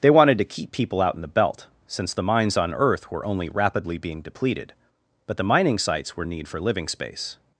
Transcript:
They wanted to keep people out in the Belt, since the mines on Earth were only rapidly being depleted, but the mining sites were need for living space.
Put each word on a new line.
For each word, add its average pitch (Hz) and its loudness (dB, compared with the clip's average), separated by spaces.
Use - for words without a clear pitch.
They 135 8
wanted 147 8
to 101 2
keep - -12
people 101 -2
out 90 2
in 85 -10
the 80 -8
Belt, 90 0
since - -6
the 98 -4
mines 107 0
on 85 -2
Earth 120 -2
were 82 -8
only 92 -4
rapidly 95 -2
being 80 -8
depleted, - -6
but - -6
the 95 -4
mining 123 2
sites 78 -4
were 85 -6
need 82 -8
for 80 -8
living 92 -4
space. - -10